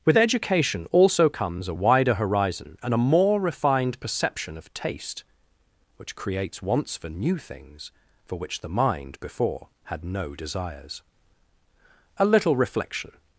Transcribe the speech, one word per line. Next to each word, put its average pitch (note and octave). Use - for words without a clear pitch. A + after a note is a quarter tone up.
With D#3+
education F#3
also F3+
comes F2+
a F2
wider A#2+
horizon F#2+
and A#2+
a A#2
more F#3+
refined C3+
perception -
of -
taste, -
which -
creates F#2+
wants G#2+
for E2
new A2
things C#2
for F2+
which -
the D#2+
mind E2+
before -
had E2
no F2+
desires. D#2
A G3
little G3+
reflection -